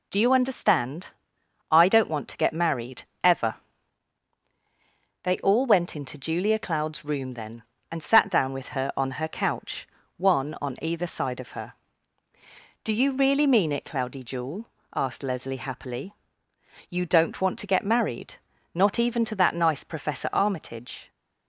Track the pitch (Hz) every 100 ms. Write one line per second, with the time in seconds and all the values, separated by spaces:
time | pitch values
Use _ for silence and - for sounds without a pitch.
0 | _ 196 233 262 254 - - 160 120 156
1 | - _ _ _ _ _ _ 160 180 226
2 | - 151 - - 156 160 170 131 120 131
3 | - _ 180 170 113 - _ _ _ _
4 | _ _ _ _ _ _ _ _ _ _
5 | _ _ 180 180 - 214 262 190 175 151
6 | 139 143 147 165 202 214 - 156 156 151
7 | 151 143 131 120 110 117 _ _ _ 170
8 | - 220 - 165 135 135 - 135 135 -
9 | 135 131 160 - 185 123 - - - _
10 | _ _ 185 151 143 - 139 143 160 165
11 | 175 - 135 127 123 117 110 - _ _
12 | _ _ _ _ - - - _ - 214
13 | 277 262 269 277 294 240 165 143 - 143
14 | 123 131 120 127 123 185 226 _ _ 160
15 | 135 - 135 127 135 131 135 127 127 120
16 | 185 _ _ _ _ _ _ - - 175
17 | 175 170 165 - 190 - - 190 196 240
18 | 175 113 - - _ _ _ 165 196 -
19 | 240 233 226 190 175 170 165 147 - 156
20 | - 135 - - 208 190 - 117 123 -
21 | - _ _ _